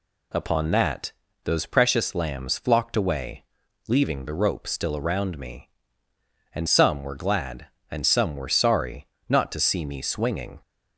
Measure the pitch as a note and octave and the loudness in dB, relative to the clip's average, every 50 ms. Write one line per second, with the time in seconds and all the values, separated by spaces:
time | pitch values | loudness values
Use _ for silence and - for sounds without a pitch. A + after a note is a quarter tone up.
0 | _ _ _ _ _ _ - E2+ - - E2+ D#2 D#2 D#2 F#2 A2+ G#2 D#2+ - - | _ _ _ _ _ _ -4 -4 0 2 2 2 2 4 4 4 4 2 0 -4
1 | - - _ _ _ _ _ _ _ - E2 D#2+ - - - B2+ B2 B2 - A#2 | -8 -12 _ _ _ _ _ _ _ -2 0 0 -2 2 2 4 4 4 2 0
2 | G#2+ - - F2+ E2 D#2 C#2 C2+ C2 C2 - - _ B2 - - - - - A2+ | -2 -2 -2 -2 -2 -2 -2 -4 -4 -6 -6 -4 _ 4 4 4 4 2 0 0
3 | G2 F#2 D#2+ C#2 B1+ A1+ A1 - _ _ _ _ _ _ _ _ _ - A#2 C#3 | 2 2 0 0 -2 -8 -10 -14 _ _ _ _ _ _ _ _ _ 0 2 2
4 | C#3 E2 D2+ C2+ C2+ D2 D2+ E2+ G#2 G2 C#2+ G#1+ - - - - - E2 D2 D2 | 2 2 -2 -4 -4 -6 -2 0 0 0 0 -2 -6 -8 -4 -2 -2 -2 -2 0
5 | C#2+ E2 F2+ G2 G2+ F#2+ F2 - C2 B1 A#1+ - - _ _ _ _ _ _ _ | 0 0 0 0 0 -2 -4 -6 -8 -10 -12 -14 -18 _ _ _ _ _ _ _
6 | _ _ _ _ _ _ _ _ _ _ _ - E2 E2 - - D#3+ G#2+ D2+ C#2+ | _ _ _ _ _ _ _ _ _ _ _ -4 0 2 4 6 6 4 4 -2
7 | C#2 C#2 C#2 C#2 E2 F#2+ G#2 F#2 C#2 C2 B1 B1 - - _ _ _ _ E2 D#2 | -6 -8 -8 -4 0 0 0 0 -2 -6 -10 -12 -14 -18 _ _ _ _ -6 -2
8 | C#2 - - - A2 E2+ D2 C#2 C2+ C2+ - - - A#2 A2+ E2 C2 B1 A#1 C2+ | 0 0 2 2 0 0 -2 -6 -4 -2 0 2 4 4 2 2 0 -2 -8 -12
9 | - _ _ _ _ - C3+ C#3 - - - E2 - - - F2+ D#2 C#2+ C#2+ C2+ | -14 _ _ _ _ 0 2 2 2 0 -4 -2 -2 0 0 -2 -2 -4 -6 -6
10 | - - - - A2 B2+ G#2 C#2+ B1 G#1 - - _ _ _ _ _ _ _ | -6 -6 -2 -2 0 0 0 -2 -6 -8 -12 -16 _ _ _ _ _ _ _